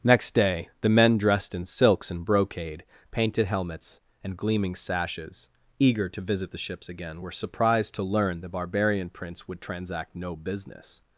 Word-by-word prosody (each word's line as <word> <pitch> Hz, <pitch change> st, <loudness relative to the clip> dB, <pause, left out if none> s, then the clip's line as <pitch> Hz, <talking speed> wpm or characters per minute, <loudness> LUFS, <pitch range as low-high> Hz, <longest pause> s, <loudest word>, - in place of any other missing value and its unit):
Next 125 Hz, 0 st, +6 dB
day, 95 Hz, -7 st, +2 dB
the 110 Hz, -, +3 dB
men 115 Hz, +1 st, +8 dB
dressed 100 Hz, -1 st, +2 dB
in 90 Hz, -1 st, -5 dB
silks 90 Hz, 0 st, +4 dB
and 85 Hz, 0 st, -7 dB
brocade, 90 Hz, -6 st, 0 dB, 0.3 s
painted 110 Hz, -1 st, +1 dB
helmets, 90 Hz, -4 st, -5 dB, 0.2 s
and 95 Hz, -1 st, -6 dB
gleaming 100 Hz, -2 st, 0 dB
sashes, 85 Hz, -9 st, -5 dB, 0.3 s
eager 115 Hz, -8 st, +4 dB
to 100 Hz, -, -9 dB
visit 95 Hz, -1 st, -3 dB
the -, -, -10 dB
ships -, -, -6 dB
again, 85 Hz, -1 st, -10 dB
were 90 Hz, -1 st, -9 dB
surprised 115 Hz, +3 st, +1 dB
to 100 Hz, -, -3 dB
learn 95 Hz, -3 st, 0 dB
the 90 Hz, -, -11 dB
barbarian 95 Hz, +2 st, 0 dB
prince 85 Hz, -1 st, -11 dB
would 90 Hz, -1 st, -10 dB
transact 90 Hz, -2 st, -7 dB
no 90 Hz, -1 st, -7 dB
business. 95 Hz, +5 st, -9 dB
95 Hz, 165 wpm, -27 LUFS, 85-105 Hz, 0.3 s, men